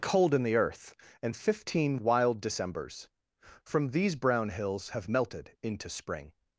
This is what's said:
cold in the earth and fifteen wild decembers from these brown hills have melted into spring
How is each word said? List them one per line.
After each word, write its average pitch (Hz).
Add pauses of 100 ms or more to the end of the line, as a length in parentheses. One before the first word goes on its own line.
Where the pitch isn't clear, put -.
cold 180
in 135
the 113
earth - (260)
and 120
fifteen 151
wild 117
decembers 90 (560)
from 147
these 175
brown 120
hills 98
have 107
melted 113
into 104
spring 80 (280)